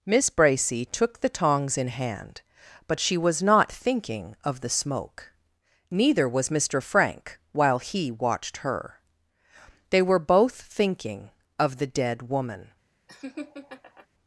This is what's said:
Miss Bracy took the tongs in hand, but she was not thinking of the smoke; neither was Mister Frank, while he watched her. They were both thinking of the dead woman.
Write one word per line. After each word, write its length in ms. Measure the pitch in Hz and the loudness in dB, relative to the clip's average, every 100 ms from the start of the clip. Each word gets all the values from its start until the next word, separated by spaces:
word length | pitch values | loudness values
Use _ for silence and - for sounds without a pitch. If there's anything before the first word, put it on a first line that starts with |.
Miss 280 | - 233 277 | 2 2 2
Bracy 520 | - 156 135 - 120 | 4 4 4 -2 -4
took 360 | 123 - 233 - | -6 -2 -2 0
the 100 | 262 | -4
tongs 480 | - 160 143 139 139 | 0 0 2 0 -4
in 100 | 127 | -4
hand, 540 | 120 123 101 - - _ _ - - - | -4 -6 -6 -12 -18 _ _ -20 -20 -6
but 120 | 160 | -4
she 200 | - 175 | -2 2
was 240 | 170 156 | 2 2
not 280 | 196 214 - | 4 4 4
thinking 640 | - 247 254 - 107 90 110 | -2 -2 -2 -4 -10 -10 -6
of 180 | 147 127 | -6 -4
the 80 | 135 | -4
smoke; 600 | - 143 127 - - - _ _ _ _ _ _ | -4 -2 -6 -6 -16 -20 _ _ _ _ _ _
neither 360 | 180 269 208 131 | 0 2 2 0
was 220 | 127 131 | 0 0
Mister 320 | 156 - 139 | -2 0 -4
Frank, 580 | - 202 139 - - - _ | 2 2 2 -2 -18 -20 _
while 260 | 147 143 127 | 2 2 2
he 320 | - 196 147 | -2 -4 -4
watched 560 | 113 123 107 - - | -2 -2 -2 -6 -8
her. 360 | 139 110 - - _ _ _ _ _ - - _ _ | -6 -6 -8 -18 _ _ _ _ _ -20 -20 _ _
They 100 | 190 | 2
were 160 | 185 185 | 4 2
both 420 | 156 185 247 - | 6 4 4 -2
thinking 680 | - - 196 180 110 101 101 _ _ - | -12 -2 0 0 -8 -12 -16 _ _ -2
of 180 | 147 131 | -2 0
the 80 | |
dead 380 | 139 143 120 117 | -4 -2 -2 -4
woman. 480 | 120 135 127 98 - _ _ _ _ - 269 302 285 285 277 262 - - _ _ | -4 -4 -4 -10 -16 _ _ _ _ -18 -14 -14 -14 -16 -20 -20 -20 -20 _ _